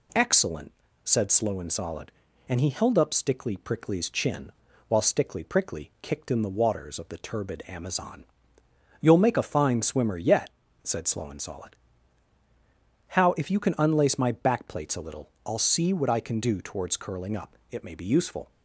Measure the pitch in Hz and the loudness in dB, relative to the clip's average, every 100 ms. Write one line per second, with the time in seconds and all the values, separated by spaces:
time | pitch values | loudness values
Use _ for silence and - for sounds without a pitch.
0 | _ 226 240 - 90 78 71 _ _ _ | _ 0 2 2 2 -4 -12 _ _ _
1 | - 123 101 - 107 95 85 - 87 78 | 0 0 2 0 0 -2 -4 -6 -6 -6
2 | 80 _ _ _ - 123 143 - 233 208 | -12 _ _ _ -2 2 2 2 4 4
3 | 151 - - 131 120 98 - 113 - 95 | 2 0 -2 -2 -4 -6 -4 -6 -4 -4
4 | - - 127 85 67 _ _ _ _ 110 | -4 -2 -2 -4 -12 _ _ _ _ 2
5 | - - - 90 - 190 190 78 71 _ | 4 0 -2 -4 0 0 0 -12 -12 _
6 | - - - 120 104 98 113 90 73 - | -6 -6 0 0 0 2 2 0 -8 -12
7 | - 82 - 110 95 80 - 90 90 - | -10 -12 -8 -6 -6 -8 -10 -10 -8 -8
8 | - - - _ _ _ _ _ _ _ | -10 -16 -20 _ _ _ _ _ _ _
9 | 151 170 226 220 - 147 143 120 - 131 | 6 8 8 2 0 2 4 2 0 0
10 | 113 90 104 185 - _ _ _ - 92 | 0 0 2 2 0 _ _ _ -6 -4
11 | 80 - 73 71 - 71 - _ _ _ | -4 -6 -8 -12 -12 -12 -16 _ _ _
12 | _ _ _ _ _ _ _ _ _ _ | _ _ _ _ _ _ _ _ _ _
13 | _ - 180 180 - 202 196 - 156 156 | _ 2 4 2 -2 0 0 2 2 4
14 | 143 - 127 110 - 123 - 85 78 92 | 2 2 0 2 0 0 -4 -10 -8 -8
15 | 78 73 76 _ - 113 - - 170 190 | -8 -12 -14 _ -8 -4 0 2 2 2
16 | 131 117 - 113 117 98 - 101 90 - | 2 0 0 -2 0 -2 -4 -6 -4 -4
17 | - 92 92 107 82 _ _ 120 92 78 | -6 -6 -4 -6 -8 _ _ -12 -10 -10
18 | 90 147 - 71 - _ | 0 0 0 -10 -12 _